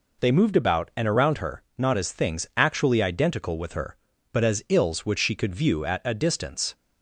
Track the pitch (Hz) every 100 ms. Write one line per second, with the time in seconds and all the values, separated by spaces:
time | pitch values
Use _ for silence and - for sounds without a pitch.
0 | _ _ 123 143 220 185 107 82 85 -
1 | 110 110 147 151 82 - _ - 131 107
2 | 87 - 113 80 - - 147 - 139 117
3 | 95 87 156 120 - 82 82 - 69 -
4 | _ _ _ 120 113 104 - 185 90 80
5 | 104 101 - 107 101 90 156 80 76 92
6 | 123 107 165 - 71 - - - _ _